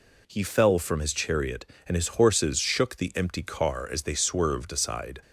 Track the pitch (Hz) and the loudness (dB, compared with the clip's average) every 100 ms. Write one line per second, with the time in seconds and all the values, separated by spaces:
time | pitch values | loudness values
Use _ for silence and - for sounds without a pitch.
0 | _ _ _ 107 95 - 110 87 - 80 | _ _ _ -6 0 6 6 6 2 -2
1 | 76 - - 78 65 62 - - - 87 | -2 -4 -2 -2 -2 -6 -14 -20 -2 -2
2 | 82 - 117 - 80 65 - - 127 - | 0 6 6 6 0 0 -2 0 -2 -2
3 | 90 - 90 - 90 - 80 64 65 73 | -6 -2 -4 -4 -8 -2 -2 -2 -6 -6
4 | - 76 - 90 80 65 - 69 - 57 | -4 -2 -2 0 0 0 -6 -6 -4 -4
5 | 58 64 _ | -8 -14 _